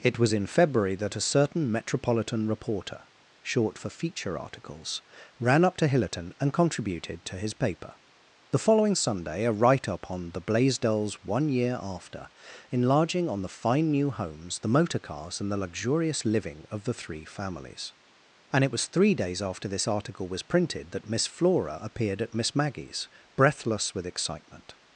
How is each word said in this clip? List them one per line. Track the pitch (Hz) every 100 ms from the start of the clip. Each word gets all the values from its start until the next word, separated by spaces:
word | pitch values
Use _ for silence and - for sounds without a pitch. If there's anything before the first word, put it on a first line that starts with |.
It | 123 113
was | 117
in | 107 98
February | - 170 123 98
that | 95 101
a | 104 -
certain | 139 143 175 139
metropolitan | 110 - 135 - 117 110 113 110
reporter, | 110 - 101 - - - _ _ _
short | - 127 107 -
for | 104
feature | - 165 - 101
articles, | 78 - - - 78 - - _ - - _
ran | 120 147
up | 180 -
to | 156
Hillerton | 131 92 - 85 -
and | 139
contributed | 151 170 - 104 82 - 85
to | -
his | 92 107
paper, | - 117 85 - - _ _ _ _ _
the | 135
following | - 220 214
Sunday, | 185 - 98 80 82
a | 117
write | 104 120 135 -
up | 90 -
on | 92 87
"The | 90
Blaisdells | - 110 135 120 117 110 104 -
One | 90 117 151
Year | 123 123 127
After," | 98 90 - 73 65 _ - - -
enlarging | 123 123 139 165 180 170
on | 101
the | 95
fine | - 113 139 160
new | 143 143
homes, | 117 87 76 87 -
the | 107
motor | 135 170 117
cars, | - 73 80 -
and | 101
the | 101
luxurious | 92 85 110 156 160 143
living | 110 107 87 76 78
of | 107
the | 123
three | 117 - 78
families. | 78 - 98 82 64 50 - _ _ _ _ _ _
And | 135
it | 135
was | 120 -
three | 165 208
days | 143 90 90
after | 98 92 104
this | 95 -
article | 104 104 98 92
was | 92
printed | - 175 175 76 82
that | 98 104
Miss | 110 -
Flora | - 175 165 80 78
appeared | 107 - 107 98
at | 113
Miss | 110 113
Maggie's, | 139 147 - - - - - _
breathless | - 139 - 117 104 -
with | 101 87
excitement. | - - 78 - - - - _